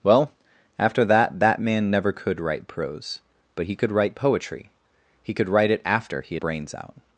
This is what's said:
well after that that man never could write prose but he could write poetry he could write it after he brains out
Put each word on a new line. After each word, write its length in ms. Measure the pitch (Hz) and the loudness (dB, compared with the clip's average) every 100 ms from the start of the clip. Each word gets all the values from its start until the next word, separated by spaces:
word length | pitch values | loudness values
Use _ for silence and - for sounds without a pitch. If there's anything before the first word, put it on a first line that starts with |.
well 300 | 98 120 147 _ _ _ _ - | 6 4 4 _ _ _ _ -2
after 260 | 110 - | 0 2
that 340 | 107 110 113 90 | 4 4 4 2
that 200 | 107 - | 2 2
man 320 | 113 110 104 | -2 -2 0
never 200 | 101 101 | 0 0
could 280 | - - 85 | -4 -6 -4
write 280 | 80 69 58 | -4 -6 -8
prose 540 | - 71 76 - - _ _ _ | -8 -8 -8 -14 -16 _ _ _
but 120 | - 87 | -8 -6
he 80 | |
could 160 | 98 120 | -2 0
write 240 | 104 104 | 2 0
poetry 560 | - 139 107 - - - _ _ _ _ _ | 0 0 0 -4 -14 -14 _ _ _ _ _
he 120 | - | -8
could 160 | 107 95 | -4 2
write 200 | 104 107 | 4 4
it 120 | 107 | 0
after 380 | 87 110 - 69 | 0 -2 -2 -10
he 140 | - | -8
brains 400 | 82 82 80 73 | -6 -4 -6 -10
out 240 | - - - _ | -14 -16 -20 _